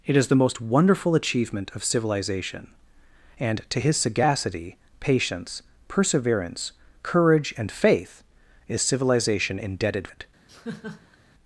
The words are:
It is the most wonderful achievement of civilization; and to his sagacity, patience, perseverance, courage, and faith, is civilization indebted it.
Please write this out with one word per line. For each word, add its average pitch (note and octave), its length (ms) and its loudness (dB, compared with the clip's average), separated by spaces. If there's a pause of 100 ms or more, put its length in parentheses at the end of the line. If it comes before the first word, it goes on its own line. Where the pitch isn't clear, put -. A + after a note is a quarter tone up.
It C#3 100 0
is C3+ 120 4
the C#3 80 4
most C3 240 2
wonderful D#3+ 560 2
achievement A2+ 600 -2
of G#2 80 -10
civilization; G2+ 840 -4 (720)
and A2 300 -2
to - 100 -2
his C#3 180 2
sagacity, A2+ 840 -2 (220)
patience, - 640 -2 (260)
perseverance, A#2+ 840 -2 (300)
courage, D#3+ 560 2
and G#2+ 120 -4
faith, B2 520 0 (460)
is A#2 140 -4
civilization A#2 800 0
indebted G2+ 480 -4
it. - 200 -20 (1200)